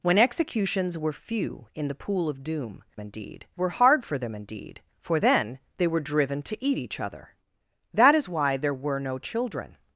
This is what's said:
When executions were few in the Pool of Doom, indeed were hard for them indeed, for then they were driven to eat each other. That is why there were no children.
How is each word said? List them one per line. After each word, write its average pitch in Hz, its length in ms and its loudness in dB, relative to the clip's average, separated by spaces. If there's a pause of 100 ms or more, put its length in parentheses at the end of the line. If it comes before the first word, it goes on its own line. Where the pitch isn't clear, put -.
When 175 140 4
executions 196 800 2
were 151 160 -2
few 139 640 -6
in 147 120 -2
the 139 60 -2
Pool 180 340 -2
of 135 140 -4
Doom, 135 420 -6 (140)
indeed 107 480 -10 (120)
were 180 180 0
hard 254 260 6
for - 140 -4
them 117 160 -4
indeed, 107 480 -10 (160)
for 160 220 0
then 151 420 2 (200)
they 175 100 4
were 165 100 2
driven 143 440 0
to - 220 -6
eat 269 120 2
each - 240 -6
other. 101 300 -8 (640)
That 247 220 8
is 294 140 0
why 147 280 2
there 143 180 0
were 139 260 -2
no 131 180 -4
children. 170 600 -6 (160)